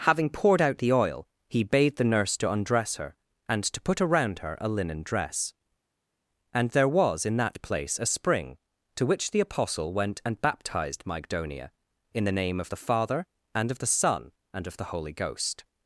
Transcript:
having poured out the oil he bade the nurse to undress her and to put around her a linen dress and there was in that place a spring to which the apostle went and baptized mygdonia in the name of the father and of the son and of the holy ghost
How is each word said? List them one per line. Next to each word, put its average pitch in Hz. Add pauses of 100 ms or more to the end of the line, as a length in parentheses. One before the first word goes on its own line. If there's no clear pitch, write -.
having 160
poured 190
out 143
the 123
oil 95 (200)
he 117
bade 139
the 117
nurse 104
to 95
undress 104
her 71 (340)
and 110
to -
put 185
around 151
her 80
a -
linen 87
dress - (1000)
and 120
there 135
was 139
in 110
that 117
place 73
a 113
spring 90 (360)
to -
which -
the 214
apostle 92
went 101
and 113
baptized -
mygdonia 80 (440)
in 110
the 98
name 92
of 85
the -
father 117 (280)
and 113
of 127
the 120
son 90 (200)
and 92
of 90
the -
holy 78
ghost - (220)